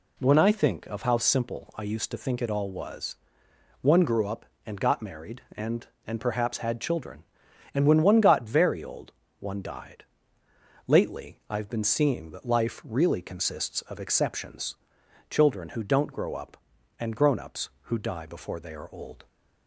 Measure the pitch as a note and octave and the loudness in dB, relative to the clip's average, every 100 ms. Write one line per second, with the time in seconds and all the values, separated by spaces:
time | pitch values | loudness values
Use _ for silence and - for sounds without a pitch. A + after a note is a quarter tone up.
0 | _ _ C3 D3 F#3+ G#3+ C3 F#2 - G2+ | _ _ 4 6 6 4 0 0 -8 -4
1 | A#2+ A#2+ - C3+ A#2 F#2 - - G#2 A2 | 0 2 2 0 -2 -8 -10 -8 -4 -4
2 | - A2+ - B2 A2 G#2 G2+ F#2 D2+ - | -4 -4 -4 -2 -2 -2 -4 -6 -8 -8
3 | - - _ _ _ _ _ _ C3 F3 | -10 -12 _ _ _ _ _ _ 4 4
4 | D3+ A#2 G2+ A2 - _ - G2+ B2 C#3+ | 4 2 0 -4 -10 _ -10 0 0 0
5 | G#2 D#2 E2+ A#2+ _ - A2 A#2 - _ | -4 -10 -12 -14 _ -8 -4 -4 -8 _
6 | - A2+ B2 A#2 A#2+ - A#2 A#2 - E3+ | -8 -2 -2 0 -2 -2 -4 -4 -2 -4
7 | F2+ C#2+ - _ _ _ - C#3+ C#3+ D#3 | -4 -16 -20 _ _ _ -4 2 6 6
8 | E3 A3 G#3 D3+ A2+ C3+ F3 F#2 C#2 B1+ | 8 8 6 4 2 2 2 0 -8 -12
9 | B1 _ _ _ G2+ G2 F2 C2 - - | -14 _ _ _ -6 -6 -6 -10 -12 -20
10 | - _ _ _ _ _ _ - - D3+ | -20 _ _ _ _ _ _ -18 4 4
11 | G#2+ E2 D2 - _ G#2+ G#2 A2+ G#2 - | 4 -6 -12 -18 _ -6 -2 -2 -2 2
12 | D3 A2+ D#2+ F2 A#2+ A#2+ A2+ - C3+ A2+ | 0 0 -8 -10 0 0 0 -4 -6 0
13 | F3 G#2 - F2+ - D#2+ - - - G2+ | 2 0 -4 -6 -6 -4 -6 -8 -10 -10
14 | G2 - D3 - - - - - _ _ | -4 0 0 -4 -12 -10 -10 -12 _ _
15 | _ _ _ - D3+ G#2+ E2 A#2+ G#2 C#3 | _ _ _ 4 4 2 -8 -6 0 0
16 | C#3+ - F2 C#2 C#2 - _ _ _ _ | 0 -4 -4 -6 -8 -16 _ _ _ _
17 | A#2 A2 D3 B2 - - - _ - A2+ | -8 2 2 2 -6 -10 -10 _ -4 -4
18 | G#2+ E2+ D#2 - - E2+ E2 D#2 D#2+ F2 | -2 -6 -10 -12 -8 -8 -8 -12 -12 -12
19 | C#2 B1 - _ _ _ | -12 -14 -20 _ _ _